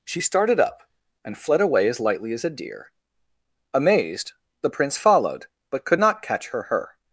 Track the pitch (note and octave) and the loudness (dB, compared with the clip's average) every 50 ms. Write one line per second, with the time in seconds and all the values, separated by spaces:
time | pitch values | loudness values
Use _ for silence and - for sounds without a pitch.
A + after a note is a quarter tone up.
0 | _ - - E3+ - - - C4+ - D#4+ A#3+ E3 G#2+ - - - _ _ _ _ | _ -10 -8 -6 -6 0 0 2 2 2 2 2 2 0 -2 -12 _ _ _ _
1 | _ _ _ _ _ A2+ G#2+ - - - D3 E3 G#3 F3+ C3+ F#2+ G2 A2 B2 - | _ _ _ _ _ -14 -14 -10 -2 0 2 2 4 4 4 2 2 2 0 0
2 | A2 G#2+ G2+ F2+ G#2 A2+ A2+ A#2+ - E3+ D#3 A#2 E2+ G#1+ - - - - _ _ | 0 0 0 0 -4 -6 -6 -4 -4 -6 -6 -6 -12 -12 -12 -16 -18 -20 _ _
3 | _ _ _ _ _ _ _ _ _ _ _ _ _ _ - C3+ C#3+ F3+ G#3+ F3 | _ _ _ _ _ _ _ _ _ _ _ _ _ _ -2 2 4 4 4 4
4 | G2 D#2+ F2 - - - _ _ _ _ _ _ - D3 - - D3 C#3+ - - | 2 -2 -8 -10 -12 -14 _ _ _ _ _ _ -6 -4 -2 -2 -2 -2 -2 2
5 | - G#3+ G3+ E3 G#2+ D#2+ C2 - - _ _ _ _ _ - C3 _ - E3+ E3+ | 4 4 4 6 4 0 -4 -6 -14 _ _ _ _ _ -8 -6 _ 0 2 4
6 | G#3 A3 - - - - A2+ - - - - A#2 G2+ - A#2 F2 - - _ _ | 4 0 0 -2 -6 -6 -6 -6 -4 -8 -8 -8 -4 -2 -2 -2 -2 -6 _ _
7 | _ _ | _ _